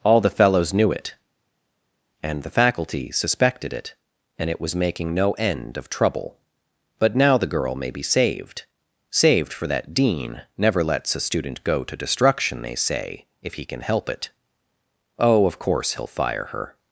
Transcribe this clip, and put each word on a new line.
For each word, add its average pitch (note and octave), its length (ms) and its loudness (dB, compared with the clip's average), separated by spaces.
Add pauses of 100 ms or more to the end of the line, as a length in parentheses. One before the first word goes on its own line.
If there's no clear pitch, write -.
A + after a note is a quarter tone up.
All A2+ 160 6
the G2+ 120 4
fellows F#2 420 4
knew G2+ 180 4
it, - 240 -8 (1080)
and D2+ 200 -4
the D#2 80 -10
faculty E2 600 0
suspected - 640 -2
it; - 220 -10 (420)
and E2 140 -2
it - 100 -4
was E2 140 -4
making F2 400 -2
no G2 180 2
end C2+ 460 -4
of C2+ 100 -12
trouble. D2+ 480 -2 (640)
But A2+ 160 2
now C3+ 220 6
the G2 100 0
girl C#2 280 -2
may C2 140 -6
be C#2 140 -10
saved E2+ 640 -2 (440)
saved, G#2+ 440 2
for - 140 -8
that C#2+ 280 -4
dean C#2 460 -2 (160)
never F#2+ 260 2
lets D#2 320 -2
a - 60 -4
student D#2+ 420 -4
go C#2+ 220 0
to - 100 -10
destruction, - 680 0
they A#1 120 -10
say, G1+ 500 -6 (160)
if - 140 -10
he C#2+ 120 -10
can B1 160 -10
help A2 280 -2
it. - 220 -8 (880)
Oh, A2+ 260 6
of F2 140 0
course D2+ 340 -2
he'll A#1 140 -8
fire A1+ 380 -4
her. G#1 300 -10 (180)